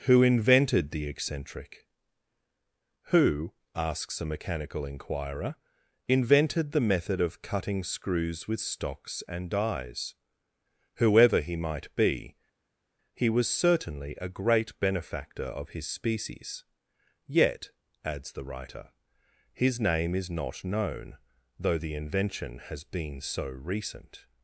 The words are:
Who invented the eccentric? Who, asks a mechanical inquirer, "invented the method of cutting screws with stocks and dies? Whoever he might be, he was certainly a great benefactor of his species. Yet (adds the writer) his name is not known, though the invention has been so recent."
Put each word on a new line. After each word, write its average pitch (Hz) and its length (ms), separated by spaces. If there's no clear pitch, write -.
Who 127 180
invented 123 640
the 76 160
eccentric? - 800
Who, 87 420
asks 80 440
a 82 60
mechanical 78 580
inquirer, 71 760
"invented 143 640
the 135 160
method 92 320
of 87 220
cutting 98 420
screws 85 640
with 110 140
stocks - 680
and 87 240
dies? 92 640
Whoever 110 420
he 82 160
might 78 400
be, 67 400
he 120 160
was 117 320
certainly 73 600
a 92 140
great 113 440
benefactor 80 720
of 71 220
his 76 160
species. - 760
Yet 135 460
(adds 73 280
the 69 120
writer) 65 460
his 123 300
name 85 340
is 92 140
not 78 340
known, 82 540
though 85 200
the 76 160
invention 76 640
has 73 140
been 76 360
so - 280
recent." 67 800